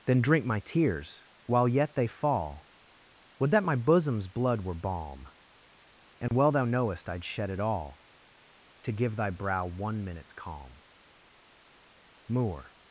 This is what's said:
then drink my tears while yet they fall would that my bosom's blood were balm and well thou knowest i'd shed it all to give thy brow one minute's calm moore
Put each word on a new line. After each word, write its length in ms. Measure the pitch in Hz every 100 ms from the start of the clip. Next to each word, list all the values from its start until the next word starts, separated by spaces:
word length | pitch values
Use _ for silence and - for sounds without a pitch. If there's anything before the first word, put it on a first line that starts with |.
then 160 | - 127
drink 240 | 120 156
my 140 | 123 107
tears 640 | - 160 147 78 76 - - -
while 220 | - 120 123
yet 280 | 127 147
they 120 | - 120
fall 640 | - 147 120 76 73 - - - - - - - -
would 120 | 139
that 120 | 208
my 120 | 185
bosom's 520 | 131 120 175 147 110 95
blood 340 | 117 123 117
were 120 | 92
balm 540 | 85 95 87 78 67 67 - - - - - - - - -
and 160 | 120
well 160 | 120 143
thou 140 | 143
knowest 420 | 120 123 117 85 -
i'd 160 | 87
shed 280 | - - 101
it 80 | 95
all 440 | 107 101 73 67 - - - - - - - -
to 100 | -
give 240 | 107 120
thy 140 | 107 104
brow 380 | 92 98 92 90
one 360 | 90 104 107
minute's 300 | 95 82 -
calm 480 | - 90 76 65 60 - - - - - - - - - - - - - - -
moore 480 | 123 117 76 - - -